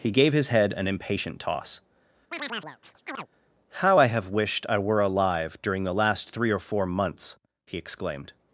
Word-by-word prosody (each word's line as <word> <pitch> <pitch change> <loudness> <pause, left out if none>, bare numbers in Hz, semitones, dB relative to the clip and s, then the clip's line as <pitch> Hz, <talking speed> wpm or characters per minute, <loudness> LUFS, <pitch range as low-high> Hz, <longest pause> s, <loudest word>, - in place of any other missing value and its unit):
He 120 - 0
gave 140 +7 +5
his 150 -3 +4
head 105 -5 +3
an 95 - -3
impatient 95 0 -3
toss. - - -3 2.0
"How 190 +1 +6
I 140 - +9
have 115 -5 -2
wished 105 0 0
I 105 - +3
were 105 +1 +2
alive 95 -5 0
during 95 -2 -2
the 90 - -2
last 105 +1 +1
three 115 0 -1
or 100 - +2
four 100 +1 -3
months!" 95 +1 -3 0.3
he - - -9
exclaimed. 70 0 -6
100 Hz, 160 wpm, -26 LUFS, 95-110 Hz, 2.0 s, I